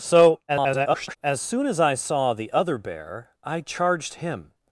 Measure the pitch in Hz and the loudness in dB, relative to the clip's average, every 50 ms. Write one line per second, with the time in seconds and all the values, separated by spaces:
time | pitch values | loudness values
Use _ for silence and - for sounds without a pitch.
0 | - - 175 170 170 165 160 - _ - 147 151 139 139 135 135 139 143 160 - | -2 4 6 8 8 8 6 2 _ -4 -2 0 2 0 0 0 0 0 0 -2
1 | - - - _ - 147 139 131 - - 233 247 285 277 208 156 165 147 135 123 | -2 -12 -12 _ -2 -2 -2 -2 -4 -4 -4 -2 -2 -2 2 2 2 2 2 -2
2 | - - 156 139 131 127 117 104 110 - - 147 185 180 151 113 98 101 85 78 | -4 -2 -2 0 0 0 0 -2 -6 -2 0 0 0 0 -4 -6 -6 -10 -12 -12
3 | 78 78 90 113 120 _ _ _ - 139 156 170 151 - - - 175 180 180 165 | -12 -12 -14 -14 -14 _ _ _ -10 -8 -8 -8 -8 -10 -4 0 0 0 0 0
4 | 143 - - - 160 170 143 98 78 - _ _ _ _ | -4 -12 -12 -10 -8 -8 -8 -8 -10 -18 _ _ _ _